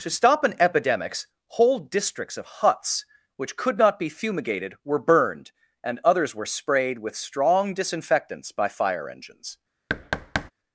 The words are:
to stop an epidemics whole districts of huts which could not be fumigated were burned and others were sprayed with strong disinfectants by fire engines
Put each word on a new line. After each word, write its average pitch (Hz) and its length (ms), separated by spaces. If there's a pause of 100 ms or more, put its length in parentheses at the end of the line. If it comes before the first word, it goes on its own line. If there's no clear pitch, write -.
to - 80
stop 277 340
an 254 160
epidemics 131 680 (180)
whole 240 320
districts 160 580
of 104 120
huts - 580 (300)
which 135 200
could 247 220
not 208 220
be 160 100
fumigated 117 640 (100)
were 143 140
burned 117 540 (320)
and 120 200
others 170 300
were 107 140
sprayed 131 500
with 107 180
strong 180 600
disinfectants 156 760
by 104 160
fire 92 400
engines - 520 (1160)